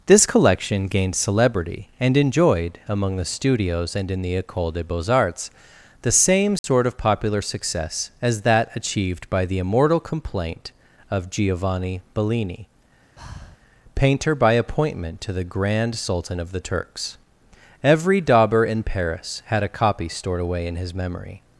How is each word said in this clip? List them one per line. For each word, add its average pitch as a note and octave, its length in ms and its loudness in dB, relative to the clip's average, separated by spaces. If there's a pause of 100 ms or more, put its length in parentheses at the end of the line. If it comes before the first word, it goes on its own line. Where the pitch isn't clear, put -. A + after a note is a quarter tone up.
This G3+ 180 8
collection G2 640 2
gained F#2+ 280 0
celebrity G2+ 720 0 (100)
and B2+ 160 2
enjoyed, C3+ 720 2
among G2 300 -2
the F#2 80 -2
studios F2+ 680 -2
and F#2+ 140 -4
in F#2 120 -4
the F2+ 160 -2
Ecole F2+ 340 -4
des E2 140 -6
Beaux E2+ 260 -4
Arts, A#2 400 0 (520)
the A#2+ 80 0
same G3 440 2
sort B2+ 320 2
of B2 100 -2
popular G#2 440 0
success - 680 -6 (120)
as A#2 220 -2
that A2+ 340 4
achieved F#2 520 -4
by F#2 160 0
the F#2 140 -2
immortal C3 400 2
complaint G2 720 -6 (400)
of F#2+ 180 -2
Giovanni F#2 720 -2 (140)
Bellini, G#2+ 540 -2 (1300)
painter C#3 380 2
by A#2+ 200 4
appointment A#2 680 -2
to G2 120 -6
the F2+ 100 -2
Grand G#2+ 520 0
Sultan F2+ 440 -4
of E2+ 120 -8
the F#2 100 -6
Turks; - 560 -6 (680)
every E3 380 4
dauber A2+ 420 4
in A2 180 -2
Paris - 640 -4
had G#2+ 160 0
a G2+ 60 -2
copy G2+ 400 0
stored F2+ 320 -4
away F2 260 -2
in F2 100 -6
his F2+ 180 -6
memory. F#2 480 -8 (180)